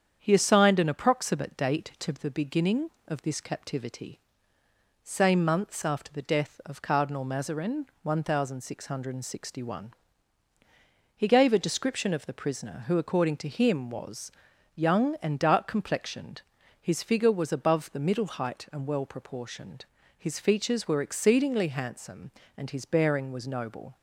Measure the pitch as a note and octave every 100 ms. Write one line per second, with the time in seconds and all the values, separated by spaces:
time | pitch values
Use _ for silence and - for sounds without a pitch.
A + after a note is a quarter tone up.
0 | _ _ - G3 - G3+ G3+ F#3 D#3+ C#3+
1 | B3 B3 - D3 C#3 - C3 D#3 - _
2 | - C#3 D3+ C#3+ C#3+ E3 F3 A#3+ E4 _
3 | - D3 D#3+ C#3+ - - - C#3+ A#2 -
4 | - - _ _ _ _ _ _ _ _
5 | - - F#3+ F3+ D#3+ E3 G#3 - D#3+ C#3+
6 | - D3 C3 D3+ C#3+ - - C#3 - D3
7 | C#3+ C#3+ C3 C3+ C#3 D3+ F#3 D4+ C#4 _
8 | D3+ D#3 D#3 D3 C3+ C3 - - - C3+
9 | C3 C3 B2 - - - A#2+ F#2 A2 _
10 | _ _ _ _ _ _ _ _ _ _
11 | _ _ G#3 B3 C4+ G#3+ E3+ - C4 -
12 | G#3 D#3+ - - D3 C3 A2+ - A#2 F3
13 | D3+ F3+ D#3+ D3+ D3+ - A#3+ D#3 B2 A#2
14 | - G#2+ - _ _ _ _ - D#3+ F#3+
15 | C4+ D#4 D#3 C#3+ D#3 E3+ - G#3 - D3
16 | - - - - _ _ _ _ - E3
17 | - A3+ A3+ G3 D#3+ D3 D#3+ D#3+ - C#3+
18 | D3+ G#3 G3 - B2+ - - D3+ C3+ C#3+
19 | C3+ - - B2+ A#2 - F#2+ C3+ - _
20 | _ _ E3 - - G#3 - A#3+ - D3
21 | C#3 - G#3 B3 C#4 A#3+ E3+ C3+ B2 -
22 | - F#2+ - _ - - C#3 C#3 - E3
23 | D#3 C#3+ C3+ B2+ B2 B2+ A2+ A#2+ A#2 -